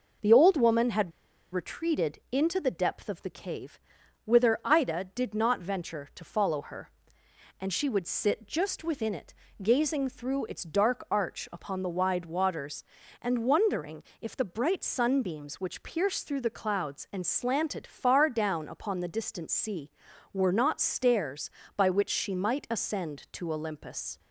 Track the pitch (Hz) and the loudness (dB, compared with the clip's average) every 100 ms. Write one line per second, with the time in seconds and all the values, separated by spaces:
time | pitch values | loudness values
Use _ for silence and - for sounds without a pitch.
0 | _ _ 208 233 349 339 233 226 240 196 | _ _ 6 10 8 6 4 4 2 0
1 | 185 _ _ _ _ 180 - - 330 254 | -2 _ _ _ _ -6 -6 -6 -2 0
2 | 156 - _ 262 330 381 196 175 180 - | 0 -2 _ 0 2 2 0 0 -2 -2
3 | - 185 180 - 185 139 127 - _ _ | -8 -6 -8 -8 -8 -8 -8 -16 _ _
4 | _ _ - 233 233 220 226 320 208 160 | _ _ 4 6 6 2 4 4 4 -2
5 | 190 - 240 214 226 247 175 196 - 151 | -4 -4 -2 2 2 0 -2 -4 -4 -8
6 | 135 - - 214 196 151 - 110 - _ | -10 -16 -4 0 2 0 -4 -14 -14 _
7 | _ _ _ _ - _ 190 - 285 208 | _ _ _ _ -20 _ -4 -2 0 0
8 | 170 - 202 - - 311 392 - 320 302 | -2 -2 0 -2 -4 -2 -2 -2 -6 -2
9 | 220 180 - - - - 190 262 302 294 | -2 -4 -10 -20 -20 -4 2 4 4 0
10 | 269 - 247 277 233 170 165 190 220 254 | -2 -4 -4 -2 -4 -8 -2 2 2 0
11 | - 208 180 - - - - 190 185 170 | -2 -2 -2 -6 -12 -12 -6 -4 -2 0
12 | 185 180 165 170 190 165 143 - _ - | 0 0 -4 -2 0 -2 -8 -12 _ -20
13 | - - 247 247 233 302 427 208 151 156 | -20 -8 -2 0 2 4 4 0 -4 -12
14 | - _ - - 202 - 277 392 - - | -16 _ -10 -4 -6 -2 -2 -2 -4 -2
15 | 240 277 190 156 147 - 185 - - 320 | 2 2 0 -6 -10 -6 -6 -6 -8 -2
16 | 381 - - 277 226 - 220 202 151 143 | -2 -2 -4 -2 -2 -4 -4 -2 -4 -8
17 | - 196 175 - 240 277 320 165 - - | -10 -6 -4 -4 -2 0 -2 -6 -12 -2
18 | 247 262 302 226 208 170 156 - 214 185 | 2 4 4 2 0 0 -4 -8 -4 -4
19 | 175 214 - - 160 - - 190 143 _ | -2 -4 -6 -8 -6 -6 -4 -6 -8 _
20 | - - - 190 185 196 269 - - - | -20 -20 -10 0 2 4 2 0 -4 2
21 | 247 233 147 143 - - - - 190 190 | 2 4 0 -8 -12 -14 -10 2 2 4
22 | 196 - - 185 202 277 - 226 - 196 | 0 -2 -2 -2 0 -2 -4 -6 -2 -4
23 | 165 143 - - 170 156 160 156 135 - | -4 -8 -12 -8 -4 -4 -4 -8 -12 -10
24 | - - _ | -10 -14 _